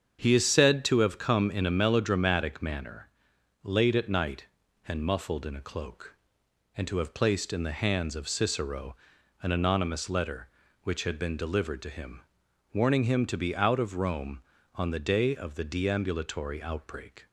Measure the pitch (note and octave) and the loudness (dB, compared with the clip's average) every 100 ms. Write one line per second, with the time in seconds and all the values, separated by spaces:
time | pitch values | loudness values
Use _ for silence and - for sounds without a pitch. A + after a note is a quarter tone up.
0 | _ _ B2 A#2+ - - C#3 C#3+ - B2 | _ _ 4 6 6 8 8 6 2 4
1 | G#2+ - - A2+ G2+ G2 F#2 F2+ A2 A#2 | 4 0 2 4 4 2 2 4 4 4
2 | G#2+ F#2+ F#2 F2+ D#2 - D#2+ D2 C2+ A1 | 2 2 4 4 0 -4 -6 -6 -8 -14
3 | - _ _ _ _ _ G#2 G2 A#2+ A#2 | -20 _ _ _ _ _ -2 2 4 2
4 | A2 F#2 D#2 C#2 - _ _ _ - D#2+ | 0 0 0 -6 -18 _ _ _ -6 -4
5 | D#2+ F#2+ - D#2 D#2 C#2 - F#2+ B1+ - | 0 -2 -2 -6 -6 -10 -10 -10 -10 -14
6 | - _ _ _ _ _ _ - F2+ F#2 | -20 _ _ _ _ _ _ -8 -4 -2
7 | D#2 - A2+ G2 - F#2 D#2+ D#2 G#2+ F#2+ | -4 2 2 2 -2 -4 -4 -2 0 0
8 | E2 D2 D2 - G#2+ - C#2+ C#2 C2+ - | -2 -6 -6 -2 -2 -2 -4 -6 -10 -14
9 | _ _ _ _ F#2 F2 F2+ F#2+ E2+ E2 | _ _ _ _ -2 2 2 2 0 -4
10 | - F2+ D2+ C2+ - _ _ _ - F2 | -2 -2 -2 -8 -14 _ _ _ -6 -4
11 | F2+ D2+ E2+ D#2 D#2+ G2 E2+ C2+ D#2 D2 | -4 -4 -4 -4 -2 -2 -2 -6 -8 -10
12 | B1+ A#1+ _ _ _ _ _ G2+ B2 C#3 | -12 -14 _ _ _ _ _ 0 2 2
13 | A#2 B2+ A#2+ F2 F2 D#2 G#2 B2 A2 F#2 | 2 0 0 -2 -4 2 2 2 -2 -2
14 | F#2 D#2 C#2 C#2 _ _ _ - F2 E2 | -2 -2 -6 -10 _ _ _ -4 -2 0
15 | D2+ G2+ B2 C3+ F2+ C#2+ D2+ F2 F#2+ G2+ | 2 2 2 -2 -8 -8 -6 -2 0 0
16 | F#2 D#2+ D#2 - C#2+ D2 D#2 D#2 - C2+ | -2 -4 -4 -6 -8 -8 -8 -8 -10 -16
17 | C#2 - - | -16 -20 -20